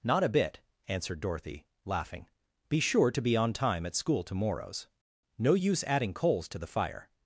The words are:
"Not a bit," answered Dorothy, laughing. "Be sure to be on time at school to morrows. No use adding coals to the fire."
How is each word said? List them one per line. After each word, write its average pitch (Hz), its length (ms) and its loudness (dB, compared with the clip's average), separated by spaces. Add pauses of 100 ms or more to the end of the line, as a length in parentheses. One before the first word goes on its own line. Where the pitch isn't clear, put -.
"Not 143 200 2
a 147 60 2
bit," 110 320 0 (260)
answered 92 320 -4
Dorothy, 78 480 -6 (180)
laughing. 92 420 -6 (420)
"Be 156 100 2
sure 147 320 4
to 131 100 -2
be 117 160 2
on 113 160 2
time 92 320 0
at 87 100 -6
school 120 280 0
to - 100 -8
morrows. 95 540 -4 (500)
No 123 160 4
use 190 300 2
adding 131 320 0
coals 120 340 2
to - 80 -10
the 82 80 -6
fire." 76 460 -4 (140)